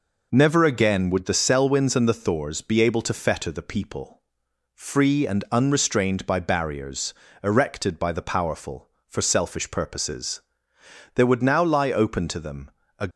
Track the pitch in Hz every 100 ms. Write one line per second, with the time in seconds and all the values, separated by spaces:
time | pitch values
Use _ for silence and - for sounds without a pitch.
0 | _ _ _ 120 151 165 160 120 110 98
1 | 92 92 90 90 - 131 135 139 135 131
2 | 117 107 - 82 73 80 - 110 113 113
3 | - 110 - 101 - 80 - 104 95 71
4 | 67 _ _ _ _ _ _ _ - 139
5 | 139 143 127 101 - 120 139 143 - 110
6 | 95 95 - 92 85 90 80 71 67 67
7 | - - - - 101 107 139 - 101 80
8 | 87 85 - 95 85 73 - 65 _ _
9 | _ - - 104 85 80 - - 80 -
10 | - 65 64 - _ _ _ _ - -
11 | - - 123 123 127 151 170 147 139 95
12 | 110 - 82 87 78 71 67 _ _ _
13 | 101